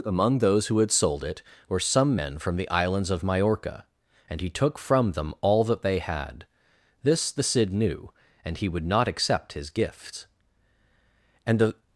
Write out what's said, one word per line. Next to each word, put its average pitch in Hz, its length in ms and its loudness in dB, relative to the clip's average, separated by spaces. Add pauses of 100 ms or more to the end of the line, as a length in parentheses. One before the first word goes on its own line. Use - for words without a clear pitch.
Among 107 340 2
those 104 280 4
who 107 120 2
had 110 120 2
sold 73 320 0
it 76 180 -6 (260)
were 92 120 -2
some 135 360 2
men 73 260 -4
from 87 180 -4
the 92 120 -4
islands 92 420 0
of 90 120 -2
Majorca, 98 640 -2 (440)
and 82 120 -8
he 92 80 -4
took 135 300 -2
from 123 340 2
them 76 280 -4
all 107 240 4
that 113 180 0
they 95 160 0
had. 73 460 -6 (580)
This 160 280 2
the 139 120 -4
Cid 107 300 0
knew, 101 380 -2 (320)
and 82 140 -6
he 98 120 -2
would 82 160 -2
not 107 220 2
accept - 460 -2
his 73 160 -10
gifts. - 580 -6 (1160)
And 117 140 2
the 110 180 4 (180)